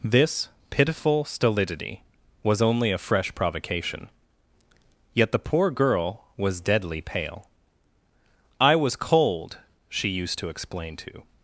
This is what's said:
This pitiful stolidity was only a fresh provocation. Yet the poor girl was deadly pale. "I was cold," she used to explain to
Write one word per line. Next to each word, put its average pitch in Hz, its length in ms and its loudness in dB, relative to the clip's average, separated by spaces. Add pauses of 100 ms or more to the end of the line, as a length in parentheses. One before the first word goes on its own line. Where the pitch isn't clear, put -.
This 123 440 2 (240)
pitiful 151 540 0
stolidity 98 760 -2 (400)
was 107 180 2
only 117 320 4
a 92 60 0
fresh - 380 -2
provocation. 85 720 -4 (1040)
Yet 113 180 4
the 113 60 0
poor 175 320 0
girl 110 540 0 (140)
was 98 220 -2
deadly 87 420 0
pale. 82 460 -8 (1160)
"I 147 140 6
was 143 200 0
cold," 113 600 0 (320)
she - 180 -4
used 90 300 -4
to 90 100 -6
explain 80 560 -10
to - 200 -16 (200)